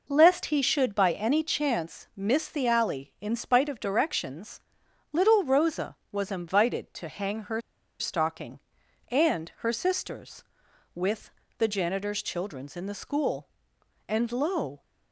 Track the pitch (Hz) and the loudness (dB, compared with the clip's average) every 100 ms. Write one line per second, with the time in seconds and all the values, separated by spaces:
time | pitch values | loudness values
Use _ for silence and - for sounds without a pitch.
0 | _ 285 330 - - 294 - - 254 202 | _ 8 8 8 -2 0 0 0 0 4
1 | 185 160 220 311 320 - 294 208 165 - | 2 2 0 0 0 -2 0 0 -2 -10
2 | - - 196 294 - 294 247 233 220 139 | -18 -6 0 0 0 -2 2 2 0 -2
3 | 139 _ 208 233 - 247 294 254 202 202 | -8 _ -6 -6 2 2 2 -4 -2 0
4 | 311 - 123 143 208 - _ _ _ _ | 0 -4 -6 -10 -14 -18 _ _ _ _
5 | _ 311 381 440 277 269 320 - 147 - | _ 2 4 4 4 2 2 -2 -8 -10
6 | _ 202 196 185 170 196 233 156 - - | _ -4 -4 -4 2 2 4 0 -8 -12
7 | 160 - 202 214 202 226 - _ _ _ | -12 -6 -4 -4 -6 -8 -8 _ _ _
8 | - 175 156 - 131 139 _ _ _ _ | -4 0 0 -2 -12 -12 _ _ _ _
9 | _ 254 330 175 165 _ 226 233 359 359 | _ 2 2 0 -6 _ -4 0 0 0
10 | - 123 85 - _ _ _ _ _ - | -6 -10 -12 -20 _ _ _ _ _ -4
11 | 185 220 - _ _ _ 220 196 175 190 | -2 -2 -8 _ _ _ -2 0 0 -2
12 | 208 208 - 175 196 143 143 175 196 202 | -4 -6 -6 -4 -6 -8 -10 -8 -8 -8
13 | - 294 277 143 - _ _ _ _ _ | -4 0 0 -2 -10 _ _ _ _ _
14 | - 220 233 247 311 381 143 143 _ _ | -4 -2 0 0 0 -2 -4 -8 _ _
15 | _ | _